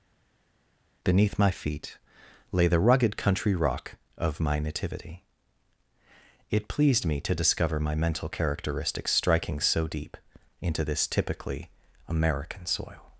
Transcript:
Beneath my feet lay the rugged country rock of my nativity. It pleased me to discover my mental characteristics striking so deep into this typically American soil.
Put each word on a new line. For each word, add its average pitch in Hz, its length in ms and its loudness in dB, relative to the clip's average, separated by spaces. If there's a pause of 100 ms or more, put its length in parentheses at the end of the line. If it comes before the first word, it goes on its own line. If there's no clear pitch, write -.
(1040)
Beneath 98 340 4
my 101 120 6
feet - 480 -6 (540)
lay 87 160 4
the 82 120 4
rugged 107 360 4
country 98 400 0
rock 69 400 -2 (220)
of 80 220 -2
my 76 200 0
nativity. 80 640 -6 (1300)
It 104 160 0
pleased 143 380 2
me 76 160 0
to 92 140 0
discover 82 440 0
my 76 160 0
mental 80 320 0
characteristics 73 840 -4
striking 82 480 0
so 80 260 0
deep - 300 -8 (420)
into 80 240 0
this 73 220 -2
typically - 640 -4 (380)
American 80 580 -2
soil. - 540 -8